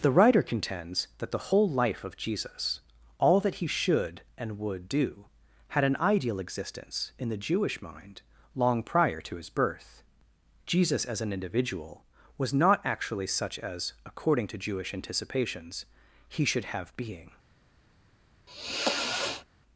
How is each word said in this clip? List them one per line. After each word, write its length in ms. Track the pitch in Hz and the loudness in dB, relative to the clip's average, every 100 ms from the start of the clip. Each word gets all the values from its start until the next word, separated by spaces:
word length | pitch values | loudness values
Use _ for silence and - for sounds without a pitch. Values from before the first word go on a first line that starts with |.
The 100 | 143 | 6
writer 300 | 135 226 240 | 8 8 6
contends 680 | - 113 - 92 85 90 - - | 2 -2 -2 -6 -4 -6 -6 -10
that 100 | 113 | -4
the 220 | 107 - | -4 2
whole 200 | 196 208 | 4 4
life 360 | 127 120 - | 2 2 0
of 100 | 95 | -8
Jesus, 640 | - - 101 - - - - _ _ - - | -6 -4 -4 -6 -8 -8 -8 _ _ -20 2
all 240 | 139 196 | 6 6
that 140 | 202 | 4
he 120 | - 165 | -2 -4
should 540 | - - 139 87 87 - - | -2 2 2 0 -8 -20 -8
and 200 | 113 104 | -8 -4
would 300 | 104 92 90 | -4 -4 -2
do, 380 | 143 127 - 101 _ _ _ _ | 0 0 -2 -20 _ _ _ _
had 140 | 147 | 0
an 140 | 139 139 | 2 2
ideal 420 | 180 208 127 98 | 2 2 2 -2
existence 720 | 92 - 95 - - - - - | -4 -6 -8 -10 -10 -10 -10 -6
in 80 | 120 | -4
the 100 | 107 | -4
Jewish 440 | 98 185 180 - | -2 0 0 -4
mind 400 | 82 78 95 98 _ - _ | -10 -14 -18 -20 _ -20 _
long 260 | 135 123 120 | 2 2 2
prior 380 | - 170 151 80 | 2 2 2 0
to 140 | - | -8
his 140 | 87 85 | -10 -6
birth. 540 | - 117 - - - _ _ _ _ _ _ | 0 0 0 -16 -20 _ _ _ _ _ _
Jesus 380 | - 175 165 131 | 0 2 4 0
as 180 | 127 104 | -2 -4
an 120 | 110 | -2
individual 720 | 95 90 107 127 90 78 - _ _ - - | -2 0 0 0 -4 -8 -14 _ _ -20 -4
was 160 | 131 | 0
not 280 | 139 175 202 | 4 6 4
actually 420 | 143 113 - 104 95 | 2 -4 -4 -2 -2
such 320 | - 98 - | -2 -4 -4
as 320 | 104 90 - - | -8 -6 -10 -12
according 420 | - - - 139 101 | -18 -4 2 2 0
to 100 | 101 | -6
Jewish 360 | 104 95 87 | -4 -4 -4
anticipations 920 | 95 - - - 131 117 90 82 - - _ _ _ _ | -8 -6 -6 -2 -2 -2 -4 -12 -14 -14 _ _ _ _
he 160 | - | -2
should 200 | 143 127 | 0 0
have 300 | - 98 87 | -4 -6 -8
being. 380 | - 117 90 85 - _ _ _ _ _ _ _ _ _ _ - - - - - - - - - - - _ _ | -10 -10 -10 -16 -20 _ _ _ _ _ _ _ _ _ _ -20 -14 -8 -2 -2 0 -2 -2 -4 -6 -14 _ _